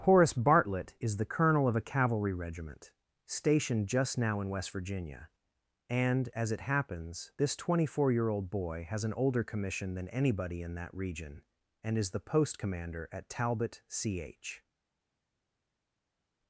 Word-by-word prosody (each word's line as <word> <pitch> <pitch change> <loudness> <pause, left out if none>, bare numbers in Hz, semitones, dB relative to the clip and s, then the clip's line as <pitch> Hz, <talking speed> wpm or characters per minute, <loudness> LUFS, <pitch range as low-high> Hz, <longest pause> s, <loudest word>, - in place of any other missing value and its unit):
Horace 185 -4 +9
Bartlett 100 -6 +4
is 110 -4 -1
the 110 - -1
colonel 155 +2 +4
of 120 - +2
a 115 - +2
cavalry 115 -8 +1
regiment, 85 -4 -9 0.3
stationed 130 -9 +2
just 130 +3 +1
now 110 -4 +1
in 100 -1 -4
West 95 -1 -4
Virginia; 90 -7 -8 0.6
and, 125 +1 +2
as 115 0 -2
it 110 +4 -4
happens, 90 -12 -2
this 145 -1 +2
twenty 170 -2 +1
four 140 -1 +2
year 115 -2 +2
old 100 -4 -3
boy 85 -5 -4
has 110 +3 -4
an 110 -1 -1
older 125 0 +2
commission 100 -3 -4
than 90 0 -6
anybody 95 -10 -1
in 85 0 -8
that 85 0 -9
region, 85 -6 -8 0.4
and 110 +1 -1
is 105 -4 0
the - - -3
Post 155 -3 +1
Commander 85 -4 -6
at 95 0 -10
Talbot 120 -1 -2
C 100 -6 -3
H - - -11
105 Hz, 155 wpm, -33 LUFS, 90-125 Hz, 0.6 s, Horace